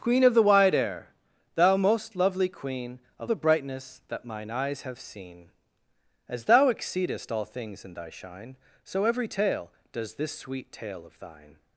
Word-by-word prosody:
Queen 245 +2 +3
of 250 -1 +8
the 230 - +7
wide 200 -2 +7
air; - - -1 0.4
thou 185 +3 +5
most 215 +2 +1
lovely 185 0 +1
queen 130 -7 -8 0.2
Of - - -4
the 230 - 0
brightness 135 -6 -1
that - - -8
mine 110 -1 -9
eyes 135 +4 -3
have 130 -3 -9
seen! 90 -3 -15 0.8
As 120 -2 -8
thou 260 +3 +7
exceedest 185 - -3
all 110 -2 -2
things 110 -7 -10
in 90 - -14
thy 85 -1 -11
shine, 100 +11 -14 0.3
So 195 +3 -2
every 235 0 +1
tale, 195 - -2 0.2
does 115 -2 -7
this 150 +1 -5
sweet 130 0 -9
tale 100 -6 -10
of - - -23
thine. 75 -1 -18
135 Hz, 175 wpm, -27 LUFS, -, 0.8 s, of